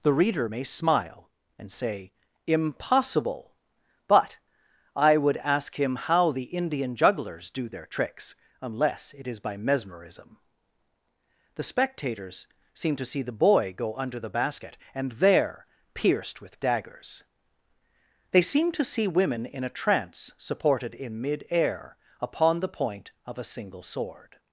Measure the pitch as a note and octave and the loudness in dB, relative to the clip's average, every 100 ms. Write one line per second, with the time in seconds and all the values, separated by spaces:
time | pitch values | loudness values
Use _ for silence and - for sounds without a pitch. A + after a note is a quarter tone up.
0 | D3+ C#3 G#3 F3+ A#2 A2+ C3 - E3 C#3 | 2 2 2 0 -4 -2 -2 0 2 2
1 | E2 - _ _ _ - G#2 - A#2+ G2+ | 0 -16 _ _ _ -18 -4 -2 -2 -4
2 | F#2+ _ _ _ - D#3+ D#3 - - C4 | -10 _ _ _ 0 0 0 -6 0 2
3 | - D#3+ A2+ D2 - _ _ _ _ _ | 4 0 0 -8 -12 _ _ _ _ _
4 | - G#3 - - _ _ _ _ _ - | 4 4 4 -12 _ _ _ _ _ 4
5 | D3+ D#3 C#3+ C3+ C#3+ C#3+ - - C#3 B2+ | 6 6 4 0 0 0 0 -2 -2 -2
6 | - E3+ F3 C3 B2 F3+ F3 D3 B2+ A#2+ | 2 4 4 0 -6 -4 -2 -2 -4 4
7 | E3 F#3 G2+ E2 - C3+ A#2 F2+ - - | 2 2 -6 -8 -8 -6 -6 -8 -8 -2
8 | B2 - - - _ _ B2+ A2 D3 - | -2 -2 -8 -8 _ _ -10 0 0 0
9 | - - B2 A2 - G2+ A2+ C#3 G2+ E2+ | -4 -4 -8 -6 -6 -4 0 0 -2 -14
10 | E2+ - - - _ _ _ _ _ _ | -14 -16 -18 -20 _ _ _ _ _ _
11 | _ _ _ _ _ - D3 - C4 - | _ _ _ _ _ -4 -2 0 0 -2
12 | C#3 A2 F#2+ - - _ _ - D#3+ C3+ | -4 -6 -10 -12 -14 _ _ -4 -2 -2
13 | C3 C#3+ A#2+ A2 F#3 F#3 G2 F#2 A2+ A2+ | -2 -2 -4 2 4 4 2 -4 -6 -4
14 | C3 A#2+ G#2+ A#2+ C3+ - F2+ - - C3+ | -6 -6 -4 -2 -2 -2 -8 -16 -12 -6
15 | C3 A#2 F#3+ F3 G#2 - - _ _ - | -6 2 4 6 2 -6 -20 _ _ 0
16 | G3 B2 - - F#2+ - B2+ A#2 - - | 2 2 -2 -8 -12 -4 0 0 -4 -14
17 | - - _ _ _ _ _ _ _ _ | -10 -10 _ _ _ _ _ _ _ _
18 | _ _ _ F#3+ F3 C#4+ E4+ E4 C4+ - | _ _ _ 6 6 6 2 0 0 0
19 | G#3 E3 F#3 A#2 A#2 - B2+ - - E3+ | 2 2 0 -2 -6 -6 -6 -2 0 0
20 | F2+ - - - - - D3+ C3 A#2+ - | 0 -6 -6 -4 -6 0 2 2 -2 -8
21 | C3 A2 C3+ D3+ - E3+ D3 F2+ - _ | -10 -6 -4 -6 -2 0 2 -2 -12 _
22 | _ _ B2+ - D#3+ E3+ C#3+ - B2+ G2+ | _ _ -10 2 2 2 -4 -4 -4 -4
23 | - _ - B2 A#2 - G2+ F2+ - C#3 | -14 _ -12 -6 -4 -4 -6 -10 -8 -6
24 | G#2 D#2+ - _ _ | -6 -8 -20 _ _